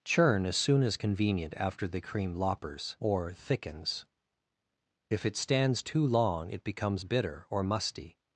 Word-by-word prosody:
Churn 120 - +5
as 90 - +1
soon 140 -1 +5
as 110 -6 +2
convenient 100 -6 0
after 95 +1 -2
the 95 +1 -5
cream 95 0 -4
"loppers" 95 +1 -3
or 95 -5 0
thickens. 90 - -3 1.0
If 110 0 -1
it 105 -1 0
stands 135 -4 +2
too 155 0 +1
long, 110 - +2
it - - -9
becomes 100 -2 -2
bitter 95 - -2
or 100 -1 -1
musty. 105 +1 -2
100 Hz, 150 wpm, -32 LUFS, 95-115 Hz, 1.0 s, Churn